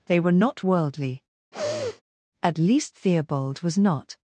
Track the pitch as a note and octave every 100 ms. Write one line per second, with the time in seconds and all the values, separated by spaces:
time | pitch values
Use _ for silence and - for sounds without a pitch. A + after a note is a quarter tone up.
0 | - F3 E3+ F3 A#3 - F#3+ F3+ D3+ C#3+
1 | C3+ C3 _ _ _ - D5 D5+ C5 -
2 | _ _ _ _ F3+ D#3+ E3+ C4+ - _
3 | G3 E3+ D3+ C#3+ C3+ C3+ E3+ F3 G3+ D3
4 | - - _